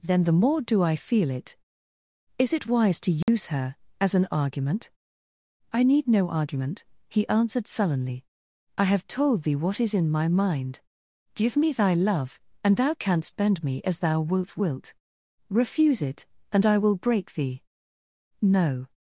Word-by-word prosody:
"Then 180 +1 +2
the 170 0 +3
more 290 - +3
do 230 -6 +1
I 165 -2 +2
feel 200 - 0
it. 130 -1 -8 0.8
Is 255 +3 +3
it 320 - -1
wise 230 -7 +2
to 180 - +2
use 190 +7 +1
her 135 -4 -4 0.2
as 195 -1 +2
an 185 0 +3
argument?" 145 - -2 0.8
"I 240 +2 +2
need 275 +2 +4
no 200 -6 +3
argument," 150 0 -4 0.2
he 210 -1 -1
answered, 230 +1 +1
sullenly. 130 - 0 0.5
"I 200 - +4
have 195 -1 +1
told 260 - 0
thee 150 -1 0
what 180 +9 -2
is 225 -3 +1
in 170 -6 +1
my 155 +1 0
mind. 165 -8 -1 0.6
Give 230 +2 -1
me 310 +2 +3
thy 205 -9 +2
love, 170 -7 -1 0.2
and 200 -1 +4
thou 280 +5 +1
canst 180 - -1
bend 205 -5 +1
me 135 -2 -4
as 180 -3 0
thou 160 -2 0
wilt 185 +3 -3
wilt. 165 -10 -4 0.5
Refuse 250 +6 +2
it, 140 -1 -5 0.3
and 200 0 +3
I 210 -1 +5
will 210 0 +3
break 210 0 -2
thee. 130 -4 -4 0.8
No! 170 -11 +2
185 Hz, 165 wpm, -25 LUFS, 155-220 Hz, 0.8 s, I